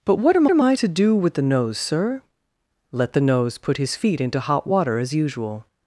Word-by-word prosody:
"But 195 - +3
what 315 - +3
am 325 -5 +5
am 330 -5 +4
I 265 0 +4
to 250 -4 0
do 200 +6 +2
with 175 -4 0
the 140 -2 -1
Nose, 120 -5 -1
sir?" 215 +12 -2 0.7
"Let 125 -1 -3
the 145 - +3
Nose 125 -3 +1
put 145 -1 -4
his 135 -2 -3
feet 200 -10 -1
into 130 +1 -2
hot 145 +2 -2
water 190 -12 0
as 125 +4 -4
usual." 115 -8 -4
145 Hz, 225 wpm, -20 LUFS, 125-205 Hz, 0.7 s, am